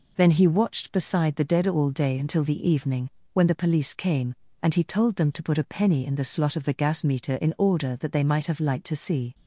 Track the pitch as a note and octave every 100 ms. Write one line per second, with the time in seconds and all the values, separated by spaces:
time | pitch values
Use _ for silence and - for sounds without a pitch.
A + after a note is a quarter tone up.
0 | _ - F3 D#3+ F#3 E3+ A3+ - - F#3+
1 | - F#3 D#3 D3 D3+ E3+ F#3 D#3+ C#3+ C#3
2 | C#3 C3 C#3+ E3 D3 D3 F3 D3 C3+ B2+
3 | B2+ - - F#3 E3+ E3 F3 E3 C#3 -
4 | F#3 C#3+ B2 - - - E3+ E3+ E3 G3+
5 | A#3 F#3+ D3+ - - D3+ - - G3+ C#3+
6 | C3+ C#3 C3 - D3 D#3 C#3 C#3 D3 D#3
7 | D3 B2+ - C3 D#3+ - G3 F3 C3+ B2
8 | D3+ D3 C#3+ D3+ D3 D#3 D3+ C3 - D3+
9 | - D3 A#2+ -